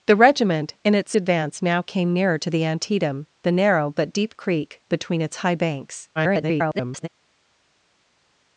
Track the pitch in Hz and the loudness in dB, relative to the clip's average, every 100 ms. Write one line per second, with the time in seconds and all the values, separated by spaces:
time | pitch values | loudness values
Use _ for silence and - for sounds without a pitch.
0 | - 208 247 285 214 156 156 _ 208 208 | 4 6 6 6 0 0 -4 _ 0 2
1 | - 220 180 175 151 - 180 175 - 196 | 2 -2 0 0 -2 -2 0 0 -2 -2
2 | 175 175 190 160 180 160 160 160 - 202 | 0 2 2 0 -2 -2 0 -2 -2 -2
3 | 160 139 151 _ 175 175 202 170 147 147 | -2 -4 -12 _ 0 2 2 2 0 -2
4 | 156 - 214 - - 165 - - _ 165 | -2 -2 -4 -4 -2 -2 -4 -14 _ -6
5 | - 170 156 - 180 175 170 139 - - | -2 -2 -2 -4 -4 0 -2 -4 -10 -18
6 | - 156 160 190 151 156 156 127 123 131 | -10 -2 0 0 0 -2 -2 -2 -6 -8
7 | 165 _ _ _ _ _ _ _ _ _ | -12 _ _ _ _ _ _ _ _ _
8 | _ _ _ _ _ | _ _ _ _ _